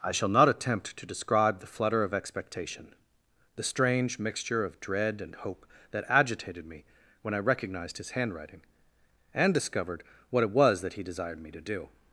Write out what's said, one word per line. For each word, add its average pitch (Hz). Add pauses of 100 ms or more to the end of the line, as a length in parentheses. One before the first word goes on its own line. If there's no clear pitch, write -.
I 92
shall 98
not 131
attempt -
to -
describe 107
the -
flutter 110
of 95
expectation, - (600)
the -
strange 127
mixture 110
of 85
dread 104
and 85
hope - (260)
that 107
agitated 113
me 80 (360)
when 104
I 104
recognized 95
his -
handwriting, 87 (720)
and 180
discovered 90 (260)
what 123
it 104
was 110
that 92
he 101
desired 85
me 80
to 82
do. 90 (240)